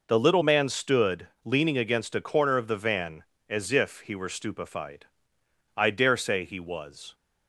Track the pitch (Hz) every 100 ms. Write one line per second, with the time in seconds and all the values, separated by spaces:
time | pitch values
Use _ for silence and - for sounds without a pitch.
0 | _ 113 139 180 151 147 139 - - 131
1 | 101 87 - _ 113 131 160 135 110 117
2 | - 107 - 151 143 127 113 104 110 101
3 | 85 78 _ _ _ 107 92 135 101 -
4 | - 98 92 - 110 92 87 90 73 71
5 | _ _ _ _ _ _ _ - 110 98
6 | 131 123 - 98 85 95 85 85 73 -
7 | - _ _ _